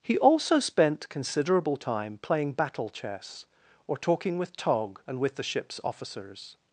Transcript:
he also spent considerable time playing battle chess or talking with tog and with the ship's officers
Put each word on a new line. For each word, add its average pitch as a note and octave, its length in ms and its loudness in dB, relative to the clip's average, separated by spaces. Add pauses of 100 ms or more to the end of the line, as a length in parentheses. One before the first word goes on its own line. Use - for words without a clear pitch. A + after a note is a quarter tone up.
he A3+ 140 0
also D4+ 420 6
spent - 500 2
considerable D3+ 680 0
time G#2+ 440 -4
playing D3+ 320 0
battle C3+ 360 -2
chess - 560 -10 (420)
or D3 100 -2
talking F3 400 0
with F3 200 -6
tog A2 500 0
and C3 120 -6
with C3+ 160 0
the C3 80 -8
ship's - 400 -6
officers - 760 -10 (160)